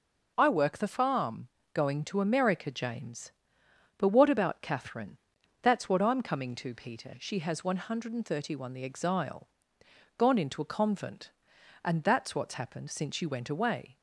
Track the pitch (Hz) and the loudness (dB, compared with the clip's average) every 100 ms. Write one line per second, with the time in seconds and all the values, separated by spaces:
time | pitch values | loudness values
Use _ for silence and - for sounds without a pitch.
0 | _ _ _ - 294 185 147 - 208 - | _ _ _ 2 4 4 2 0 -4 0
1 | 254 254 131 107 120 _ _ - 143 143 | 0 2 -2 -6 -14 _ _ 0 0 0
2 | 151 196 196 262 247 175 - 123 127 120 | -2 -2 2 4 4 2 -4 -4 -6 -6
3 | 120 120 - _ _ _ _ _ _ _ | -10 -14 -18 _ _ _ _ _ _ _
4 | 196 226 285 226 170 - - 139 - 117 | 6 8 8 6 0 -2 -4 -4 -4 -10
5 | 104 - _ _ _ _ 240 247 - 185 | -12 -14 _ _ _ _ 2 2 2 4
6 | 208 262 - 147 127 120 131 117 127 117 | 4 2 -2 -4 -4 -6 -8 -10 -12 -12
7 | - 123 - 202 156 160 185 185 - 226 | -14 -14 -6 -4 -2 -2 -2 -4 -4 -6
8 | 226 233 220 147 - 143 127 127 131 131 | -4 -8 -2 -4 -4 -8 -8 -8 -10 -4
9 | 175 185 135 - - _ _ _ - - | -2 0 -2 -8 -18 _ _ _ -20 -20
10 | _ - 240 247 139 - 147 - 214 202 | _ 2 4 4 0 -4 -6 0 0 0
11 | 127 101 - _ _ _ - - - 165 | -6 -12 -20 _ _ _ -20 -6 -2 2
12 | 151 254 - 151 - - 120 131 139 - | 4 2 2 -4 -4 -6 -8 -10 -10 -6
13 | 143 - 165 131 123 151 233 165 - _ | -6 -4 -4 -4 -4 -2 -2 -2 -8 _